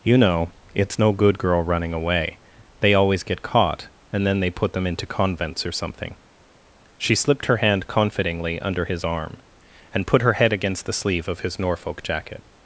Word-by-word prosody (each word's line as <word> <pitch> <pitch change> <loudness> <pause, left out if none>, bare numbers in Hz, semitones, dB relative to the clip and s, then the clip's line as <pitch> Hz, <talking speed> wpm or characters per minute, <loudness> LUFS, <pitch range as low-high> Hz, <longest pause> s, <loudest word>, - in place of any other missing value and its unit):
"You 120 +2 +6
know, 85 -8 +4 0.2
it's 100 0 -1
no 110 -1 +5
good 100 -1 +4
girl 90 -3 +2
running 85 0 -2
away; 80 0 -1 0.4
they 100 0 +6
always 95 -2 +4
get - - -4
caught, - - +1 0.2
and 100 -1 -1
then 100 0 +2
they 90 -1 +1
put 90 0 -3
them 95 -1 -2
into 85 -1 -4
convents 95 -4 -2
or - - -4
something." - - -6 0.8
She 115 -1 +2
slipped 145 +4 +2
her 125 - +3
hand 100 -3 +2
confidingly 85 -6 -1
under 90 -3 -2
his 90 -1 -5
arm, 85 -1 -5 0.5
and 95 -1 -2
put 130 - +5
her 120 -1 +4
head 110 +1 +4
against 95 -3 -2
the - - -5
sleeve 90 -5 -1
of - - -5
his - - -5
Norfolk 90 -2 -4
jacket. - - -6
95 Hz, 190 wpm, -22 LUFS, 85-105 Hz, 0.8 s, You